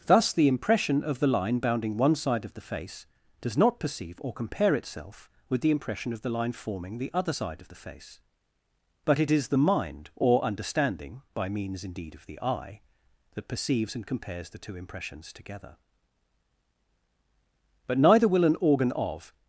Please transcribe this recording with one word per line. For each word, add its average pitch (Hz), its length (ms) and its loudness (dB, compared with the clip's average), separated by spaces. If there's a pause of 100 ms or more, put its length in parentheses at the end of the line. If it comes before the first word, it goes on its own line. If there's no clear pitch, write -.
Thus 208 280 6
the 156 140 6
impression 143 560 2
of 147 160 -2
the 147 80 4
line 120 320 2
bounding 113 380 0
one 143 180 4
side 123 300 -2
of 123 80 -12
the 110 80 -12
face - 440 -10 (340)
does 110 180 -4
not 233 220 4
perceive 87 420 -8
or 127 120 -6
compare 104 420 0
itself - 540 -10 (200)
with 127 120 0
the 156 100 2
impression 123 420 -4
of 110 80 -8
the 127 80 -4
line 117 220 -2
forming 98 460 -8
the 131 160 -8
other 175 200 -2
side 87 300 -6
of - 80 -20
the - 80 -18
face, - 460 -18 (840)
but - 140 4
it 151 120 0
is 147 180 2
the 143 80 2
mind 120 600 2
or 123 260 4
understanding 101 800 -4 (100)
(by 95 160 -4
means 98 360 -6
indeed 87 280 -10
of - 140 -20
the 78 160 -14
eye) 107 380 -6 (540)
that 107 120 -10
perceives 120 480 -2
and 113 100 -8
compares 90 440 -8
the - 100 -16
two - 160 -12
impressions 87 580 -12
together. - 440 -16 (2000)
But 127 120 0
neither 214 280 8
will 180 160 4
an 160 160 4
organ 135 380 4
of 82 360 -6 (160)